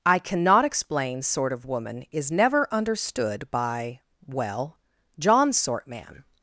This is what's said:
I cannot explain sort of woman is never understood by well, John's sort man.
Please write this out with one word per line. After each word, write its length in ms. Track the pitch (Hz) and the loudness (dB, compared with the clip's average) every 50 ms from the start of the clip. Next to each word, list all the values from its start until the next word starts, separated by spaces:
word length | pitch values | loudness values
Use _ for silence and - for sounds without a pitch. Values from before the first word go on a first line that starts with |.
| _ | _
I 120 | 180 180 | 4 2
cannot 480 | 185 - - 202 175 175 185 196 226 277 | 2 0 -4 -2 0 4 6 6 6 4
explain 560 | 294 - - - _ 151 143 135 127 127 131 | 2 -2 -4 -4 _ -2 -2 -2 -2 -4 -4
sort 320 | 131 - - 151 135 131 131 | -4 -4 -2 0 0 0 -2
of 140 | 120 123 | -4 -6
woman 400 | 127 131 120 113 107 117 123 135 _ | -6 -4 -4 -4 -6 -10 -10 -12 _
is 220 | - 156 139 139 | -6 -6 -4 -2
never 420 | 160 185 220 262 277 294 285 - - | 2 2 2 4 4 2 0 2 -2
understood 760 | 220 220 220 220 214 - - _ - 117 107 104 - - _ | -2 0 -2 -2 -4 -4 -6 _ -2 -2 -2 -2 -6 -8 _
by 480 | - 123 120 120 117 120 117 120 123 - _ _ _ _ - | -2 -2 -2 -2 -2 -4 -6 -8 -10 -14 _ _ _ _ -16
well, 520 | - 127 135 120 104 101 117 131 160 _ _ _ _ _ _ _ _ _ - | -8 -4 -4 -4 -2 -2 -4 -6 -6 _ _ _ _ _ _ _ _ _ -2
John's 380 | 147 196 220 254 285 285 254 | 2 4 6 6 4 2 2
sort 320 | - - 139 120 110 - - | 0 -2 -2 -4 -4 -6 -10
man. 340 | 120 113 - - - - _ _ _ _ | -14 -14 -14 -16 -20 -20 _ _ _ _